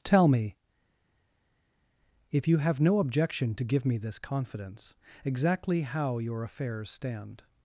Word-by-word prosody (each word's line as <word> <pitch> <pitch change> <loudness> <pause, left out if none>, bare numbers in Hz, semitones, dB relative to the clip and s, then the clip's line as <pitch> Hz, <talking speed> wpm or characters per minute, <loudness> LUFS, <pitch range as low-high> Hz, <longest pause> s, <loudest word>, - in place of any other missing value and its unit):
"Tell 190 -4 +8
me, 115 -7 +3 1.8
if 145 +2 0
you 165 0 +6
have 160 -1 +1
no 185 +7 +5
objection 135 - 0
to 130 - -4
give 135 +3 0
me 125 -3 +2
this 110 -1 -7
confidence, 110 -7 -7 0.3
exactly 170 +6 +1
how 140 -3 -2
your 115 0 -4
affairs 110 -2 -7
stand." 115 -4 -8
130 Hz, 135 wpm, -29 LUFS, 115-155 Hz, 1.8 s, Tell